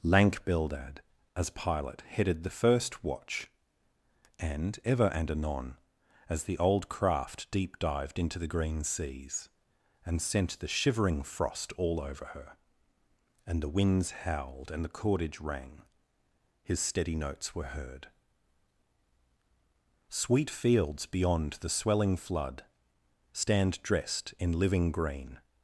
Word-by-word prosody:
Lank 95 +3 +7
Bildad, 75 -6 -2 0.3
as - - -1
pilot, - - -3
headed 90 -6 0
the 95 - -4
first 120 +2 +4
watch, - - -4 0.9
and 80 +5 -3
ever 120 0 +5
and 80 -1 -2
anon, 70 -5 -3 0.5
as 80 -3 -2
the - - -2
old 95 +2 +4
craft - - 0
deep 95 -3 -1
dived 70 -4 -2
into 85 0 -1
the 85 - -3
green 80 -1 -2
seas, 65 -2 -3 0.5
and 85 -1 -1
sent 90 +2 +1
the - - -6
shivering 105 - +3
frost 70 - -3
all 85 -2 0
over 70 -1 -8
her, - - -14 0.9
and 85 -2 -2
the 75 - -3
winds 95 +1 +3
howled, 70 -5 -6
and 80 +2 -3
the - - -12
cordage 90 -9 -1
rang, 70 -4 -8 0.8
his - - -1
steady 80 - +1
notes 70 -3 -4
were - - -7
heard, 65 +1 -11 2.0
"Sweet 130 +4 +3
fields 105 -12 +3
beyond 90 -5 +1
the - - -7
swelling 105 -3 +3
flood, - - -5 0.7
Stand 95 -4 +3
dressed - - 0
in 85 -1 +1
living 90 -1 +3
green. 70 -6 -4
85 Hz, 125 wpm, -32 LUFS, 75-95 Hz, 2.0 s, Lank